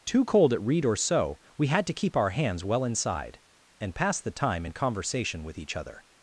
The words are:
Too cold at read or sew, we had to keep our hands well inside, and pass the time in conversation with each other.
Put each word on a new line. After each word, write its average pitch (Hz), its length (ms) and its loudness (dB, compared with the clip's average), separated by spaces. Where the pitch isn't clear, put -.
Too 254 200 4
cold 165 280 6
at 92 80 0
read 143 240 2
or 110 100 4
sew, 95 440 0
we 147 100 2
had 170 200 2
to - 60 -4
keep - 240 -2
our 101 140 4
hands 95 340 -2
well 117 180 0
inside, 101 560 -4
and 98 160 -6
pass 190 240 -2
the 110 120 -6
time 87 340 -2
in 85 80 -8
conversation 98 720 -4
with 78 140 -10
each 78 180 -10
other. - 300 -12